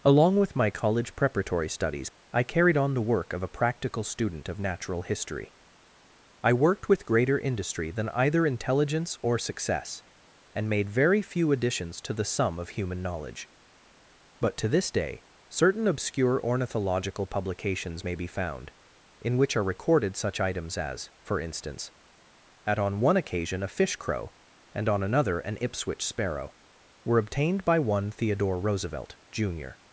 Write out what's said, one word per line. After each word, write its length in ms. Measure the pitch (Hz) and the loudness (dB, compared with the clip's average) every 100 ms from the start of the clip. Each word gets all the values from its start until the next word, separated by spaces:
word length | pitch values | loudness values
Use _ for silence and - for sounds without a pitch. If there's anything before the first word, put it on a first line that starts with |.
Along 340 | 143 139 170 196 | 8 8 8 4
with 180 | 196 | 2
my 160 | 139 107 | 2 0
college 440 | - 107 117 113 | 2 0 2 -2
preparatory 540 | - 139 101 - 87 78 | 0 0 0 0 0 -2
studies 400 | - 80 71 67 _ _ | -2 -2 -2 -8 _ _
I 80 | 120 | -2
carried 360 | 123 165 175 147 | 0 4 4 4
on 180 | 139 | 2
the 80 | 131 | 0
work 300 | 110 110 - | 2 2 0
of 100 | 87 | -4
a 120 | 90 | -6
practical 480 | - 120 - - 117 | 0 0 0 -4 -4
student 460 | 107 - 107 80 82 | -6 -2 -2 -2 -8
of 80 | 90 | -4
natural 460 | 98 85 - 90 | -4 -4 -4 -6
history. 500 | - 104 - 73 52 _ - _ _ _ _ _ _ _ | -4 -4 -4 -8 -10 _ -20 _ _ _ _ _ _ _
I 120 | 117 | 2
worked 360 | 123 151 202 - | 4 4 2 2
with 160 | 196 | 2
greater 320 | - 113 127 139 | 4 4 4 2
industry 540 | 139 117 90 - 82 | 0 -2 -4 -4 -4
than 180 | 107 110 | -2 -2
either 340 | - 135 165 | 2 2 4
intelligence 760 | 160 120 - 135 147 160 170 - | 2 0 0 2 2 0 -4 -4
or 160 | 120 117 | 0 0
success, 640 | - - - 82 - - - _ _ _ _ | -2 -4 -2 -2 -4 -14 -16 _ _ _ _
and 120 | 110 107 | -6 0
made 220 | 104 101 | 0 2
very 320 | 110 151 208 | 2 4 4
few 300 | 196 175 165 | 0 0 2
additions 500 | 135 120 - 85 - | 2 2 -2 -6 -8
to 140 | - | -6
the 100 | 107 | -4
sum 320 | 101 - 117 85 | -2 0 0 0
of 120 | 87 | -6
human 340 | - 92 90 | -4 -4 -2
knowledge; 440 | 92 85 67 58 - _ _ _ _ _ _ _ _ _ | -4 -6 -8 -12 -16 _ _ _ _ _ _ _ _ _
but 180 | 110 - | -2 0
to 100 | 107 | 0
this 220 | 156 - | 2 2
day 320 | - 76 - - - _ | -2 -2 -8 -16 -20 _
certain 360 | - 175 208 220 | 2 2 4 0
obscure 560 | 143 - - 127 131 | 0 -4 0 2 2
ornithological 840 | 120 127 127 113 98 92 95 - 98 | 0 -2 -2 -2 0 0 -2 -4 -4
publications 760 | 101 92 87 101 92 90 85 | -4 -4 -4 -4 -4 -4 -6
may 140 | 92 | -6
be 140 | 85 87 | -6 -6
found 420 | - 87 67 65 - - _ _ _ | -4 -6 -6 -12 -18 -20 _ _ _
in 160 | 120 123 | -2 2
which 200 | 135 113 | 2 2
are 80 | |
recorded 500 | 95 90 - 160 101 | 0 -2 2 4 2
such 240 | - 104 - | -2 -4 -2
items 400 | 95 92 82 90 | -2 -2 -6 -6
as, 320 | 73 65 - _ | -6 -8 -12 _
for 180 | - 95 | -6 -4
instance, 500 | 82 82 76 67 - _ _ _ _ _ _ _ | -4 -8 -10 -10 -14 _ _ _ _ _ _ _
at 140 | - 104 | -2 0
on 220 | 101 101 | 0 2
one 160 | 127 190 | 2 2
occasion 480 | - 87 85 92 | 0 -4 -2 -4
a 100 | 95 | -6
fish 220 | - 190 - | 0 -2 0
crow, 360 | - 67 57 _ _ _ _ | -4 -4 -6 _ _ _ _
and 160 | - 110 | -4 0
on 140 | 101 | 0
another 380 | 98 127 113 85 | 2 2 2 0
an 180 | - 107 | -4 -4
Ipswich 440 | 123 - - - | -4 -4 -6 -6
sparrow, 500 | - - 95 73 69 _ _ _ _ _ | -6 -4 -2 -4 -8 _ _ _ _ _
were 160 | 113 117 | 2 2
obtained 460 | 110 135 151 196 | 2 -2 0 0
by 160 | 175 165 | 2 2
one 320 | 123 101 101 | 2 0 -2
Theodore 480 | - 110 101 98 92 | -2 -2 0 0 0
Roosevelt, 560 | 104 101 90 76 52 - _ | 0 -2 -4 -8 -10 -16 _
Junior. 480 | - 104 85 65 - _ | -4 -2 -4 -10 -14 _